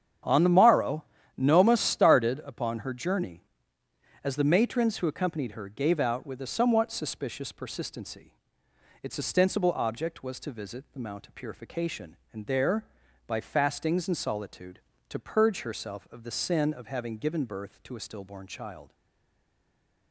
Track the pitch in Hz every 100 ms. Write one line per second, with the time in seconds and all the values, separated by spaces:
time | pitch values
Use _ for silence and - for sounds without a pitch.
0 | _ _ - 139 180 175 233 147 104 151
1 | - _ _ - 135 165 208 240 - -
2 | 180 139 117 135 - - 117 117 127 123
3 | 170 196 107 85 _ _ _ _ _ _
4 | _ _ 143 131 147 180 233 247 233 -
5 | 165 - 185 165 120 110 101 107 143 165
6 | 123 120 139 131 131 - 247 226 220 -
7 | - - 123 - 139 - 123 - - -
8 | 101 - 80 _ _ _ _ _ _ _
9 | 131 - - - 185 214 180 139 113 117
10 | 160 - 131 131 - 113 101 123 - 135
11 | 113 101 - - 120 - 110 - 170 -
12 | 82 76 _ 110 107 131 139 214 - _
13 | _ _ - 113 - 151 143 - 160 175
14 | 175 175 - 107 98 - 92 92 _ _
15 | _ 131 - - 220 196 120 - 107 101
16 | _ 120 113 - - 165 151 135 113 127
17 | 117 110 147 165 120 98 101 _ - 120
18 | - 107 95 98 95 - 110 85 73 _
19 | _ _ _ _ _ _ _ _ _ _
20 | _